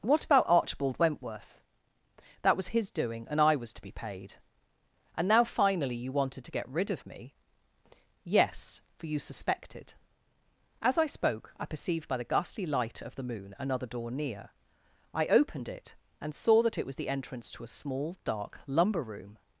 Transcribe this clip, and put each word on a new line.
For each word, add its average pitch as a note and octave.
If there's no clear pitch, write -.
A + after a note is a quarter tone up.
what C#4
about C#4
Archibald C#3+
Wentworth?" B2+
"That B2+
was C3
his A3
doing, A2+
and D3+
I D#3
was A#2
to -
be -
paid." G2+
"And F3+
now A3
finally F#3+
you A#2+
wanted C3+
to -
get A#2
rid D#3+
of F#3
me?" G2
"Yes; -
for -
you D3+
suspected." -
As B3+
I D#4+
spoke -
I F3+
perceived D#3+
by C3
the A#2+
ghastly E3
light B2+
of -
the C3
moon G2+
another C3
door A#2
near. A#2+
I D#3
opened F#3+
it -
and D3+
saw A3+
that A3+
it E3+
was C3+
the -
entrance C3
to -
a A#2
small C#3+
dark G#2+
lumber E3+
room. G#2+